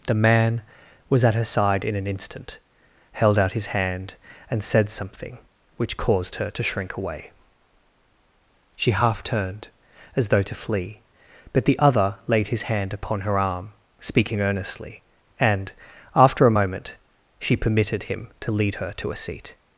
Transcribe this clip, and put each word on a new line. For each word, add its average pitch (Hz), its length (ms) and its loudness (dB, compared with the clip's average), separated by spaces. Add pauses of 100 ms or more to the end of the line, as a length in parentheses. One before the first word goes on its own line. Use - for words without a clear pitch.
The 120 80 0
man 113 480 4 (460)
was 123 140 4
at 113 120 4
her 113 100 0
side 101 400 2
in 110 100 -2
an 98 120 -4
instant, - 520 -8 (520)
held 107 260 4
out 95 160 2
his 110 140 -4
hand, 92 480 -4 (340)
and 107 140 -2
said 107 260 4
something, 110 480 -6 (400)
which - 200 -6
caused 95 380 0
her 98 160 -6
to - 120 -6
shrink - 340 -6
away. 82 340 -8 (1400)
She - 160 0
half 104 320 0
turned, 101 460 -6 (460)
as 120 140 0
though 101 120 4
to - 140 -4
flee, 104 480 -6 (500)
but 131 120 0
the - 140 2
other 113 380 2 (100)
laid 110 200 2
his 113 160 -2
hand 101 300 -4
upon 101 280 -6
her 101 160 -2
arm, 95 360 -4 (260)
speaking 107 420 0
earnestly, - 600 -4 (360)
and, 101 320 0 (440)
after 135 320 6
a 110 100 4
moment, 98 420 -2 (440)
she 123 160 0
permitted 110 480 0
him 98 240 -8 (120)
to - 100 -4
lead 107 260 0
her 87 160 -6
to - 180 -6
a - 60 -4
seat. - 400 -4 (220)